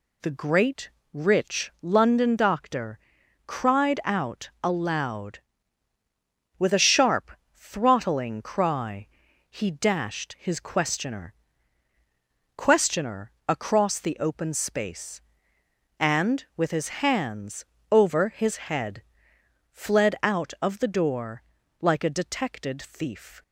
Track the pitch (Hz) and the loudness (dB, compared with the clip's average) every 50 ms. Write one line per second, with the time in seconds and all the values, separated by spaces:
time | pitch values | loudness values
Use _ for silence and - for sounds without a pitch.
0 | _ _ _ _ - 165 139 - - 147 156 180 220 269 269 - - - _ _ | _ _ _ _ -8 -8 -8 -6 -2 2 2 4 2 2 -2 -8 -16 -18 _ _
1 | _ _ - 143 151 190 214 170 - _ - - - - _ _ - 170 190 214 | _ _ -12 -2 2 2 2 2 2 _ -6 -6 -6 -8 _ _ -4 2 4 4
2 | 226 233 240 240 247 240 233 214 226 202 170 147 - - - 131 113 110 110 _ | 6 6 4 4 2 2 2 4 2 2 2 0 -4 -8 -8 -6 -6 -8 -12 _
3 | _ _ _ _ _ _ _ _ _ - - - - 254 262 277 285 285 285 - | _ _ _ _ _ _ _ _ _ -14 -10 0 2 2 4 4 2 2 0 -2
4 | - - 202 190 147 120 - _ - - _ _ - 180 180 175 170 170 160 156 | -2 -2 -2 -2 -2 -4 -6 _ -14 -18 _ _ -2 -2 0 0 0 0 0 -2
5 | 139 123 110 104 101 101 - - _ _ _ _ _ _ _ _ _ _ _ _ | -2 -2 -4 -8 -10 -12 -14 -18 _ _ _ _ _ _ _ _ _ _ _ _
6 | _ _ _ _ _ _ _ _ _ _ _ _ 180 185 196 185 - - - - | _ _ _ _ _ _ _ _ _ _ _ _ 0 2 4 4 4 4 6 6
7 | 269 233 156 101 _ - - _ _ _ _ _ - - - 202 220 254 262 233 | 4 4 4 0 _ -6 -20 _ _ _ _ _ -20 -14 -6 2 4 4 4 4
8 | - 190 156 135 123 117 110 107 - - - - 185 165 151 135 120 110 101 98 | 2 0 -2 -2 -2 -4 -6 -8 -10 -6 0 0 2 2 2 -2 -4 -6 -8 -10
9 | 98 _ _ _ _ _ _ _ _ _ - - 220 196 156 143 - 214 202 160 | -12 _ _ _ _ _ _ _ _ _ -8 -4 -4 -4 -4 0 0 0 0 0
10 | 117 104 - - - _ - _ - 190 170 - _ - - 196 165 - - - | -4 -6 -6 -10 -12 _ -16 _ -6 -6 -6 -6 _ -2 0 0 0 0 -4 -6
11 | - 139 113 101 85 92 _ _ _ _ _ _ _ _ _ _ _ _ _ _ | -6 -8 -8 -10 -12 -14 _ _ _ _ _ _ _ _ _ _ _ _ _ _
12 | _ _ _ _ _ _ _ _ _ _ _ - - - 302 339 - - - 180 | _ _ _ _ _ _ _ _ _ _ _ -2 4 4 4 4 4 0 -2 -2
13 | 147 120 104 95 101 - _ _ _ - 160 _ - - 220 214 208 196 - - | -4 -6 -8 -10 -12 -14 _ _ _ -2 -2 _ 0 2 4 4 4 2 -2 -4
14 | - 175 147 - 143 156 - - 165 160 151 - - - _ 135 107 92 85 - | -4 -6 -2 0 -2 -2 -2 -2 -6 -4 -2 -4 -4 -4 _ -6 -6 -6 -8 -12
15 | - - - - _ _ _ _ _ _ _ _ _ _ _ _ _ _ _ _ | -14 -14 -16 -18 _ _ _ _ _ _ _ _ _ _ _ _ _ _ _ _
16 | 156 151 151 151 170 220 269 277 - _ _ - 165 156 180 160 147 - - - | 2 2 4 2 2 2 0 -2 -4 _ _ -4 -2 -2 -2 -4 -4 -6 -6 -2
17 | - 285 262 208 151 117 107 107 101 104 - - - _ _ _ _ _ 214 220 | 0 2 2 2 0 -4 -6 -8 -10 -12 -14 -16 -18 _ _ _ _ _ 6 6
18 | 208 180 151 156 185 220 - - 226 220 - - - - 165 139 113 104 101 - | 6 6 2 0 0 0 -2 -2 -2 -2 -2 -6 -6 -4 -2 -2 -2 -4 -8 -12
19 | _ _ _ _ _ _ _ _ _ _ _ _ _ _ _ - - - 208 208 | _ _ _ _ _ _ _ _ _ _ _ _ _ _ _ -14 -4 2 4 4
20 | 208 214 202 - - 208 208 175 170 - - _ - 196 196 208 254 214 185 190 | 4 4 2 2 0 0 0 0 -4 -6 -6 _ -2 -2 0 -2 -4 -2 0 0
21 | 170 151 127 123 117 113 113 113 _ _ _ _ _ _ _ _ - 175 156 147 | 0 0 0 -2 -6 -10 -12 -14 _ _ _ _ _ _ _ _ 2 2 2 4
22 | - 160 143 180 175 _ - - 262 247 - - - 135 131 139 - - - - | 0 -2 -2 -2 -6 _ -6 -6 -6 -6 -6 -8 -8 -8 -8 -8 -12 -20 -10 -8
23 | 165 139 101 - - - - - _ _ | -8 -8 -8 -10 -16 -20 -20 -20 _ _